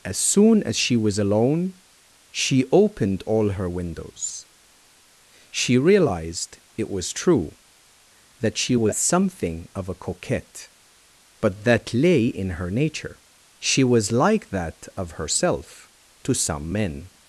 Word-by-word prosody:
As - - -6
soon 210 0 +6
as - - -4
she 125 - +3
was 105 -2 0
alone, 125 - +1 0.6
she 130 -1 +2
opened 115 - +3
all 110 -1 +1
her 95 -2 -5
windows. 85 -3 -8 1.0
She 125 - +2
realized, 130 - +2 0.2
it - - -5
was - - -5
true, - - +1 0.9
that - - -2
she 125 - +1
was 115 -4 +2
something 175 - 0
of 95 -1 -9
a 95 - -6
coquette, - - -8 0.7
but 105 -1 -2
that 120 -1 +2
lay 155 -1 +4
in 95 -7 -4
her 90 +1 -7
nature: 150 +8 -4 0.4
she 135 - +3
was 115 -3 +3
like 200 - +2
that 90 -5 -7
of 90 -4 -8
herself, - - -2 0.4
to - - 0
some 80 +6 -2
men. 95 -5 -5
110 Hz, 130 wpm, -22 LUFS, 90-145 Hz, 1.0 s, soon